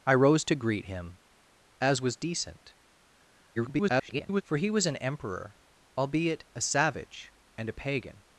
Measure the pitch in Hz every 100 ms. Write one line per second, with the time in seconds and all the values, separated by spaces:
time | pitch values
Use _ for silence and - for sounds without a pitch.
0 | - 131 139 156 - 151 113 104 87 92
1 | 87 90 _ _ _ _ _ _ 131 135
2 | 127 - 165 170 - - - _ _ _
3 | _ _ _ _ _ 117 117 143 202 127
4 | - 147 - 196 - 147 202 214 175 135
5 | 127 147 110 87 90 - _ _ _ -
6 | 139 151 165 156 - 123 - 139 156 104
7 | - - - _ _ - 110 - 135 139
8 | 95 - _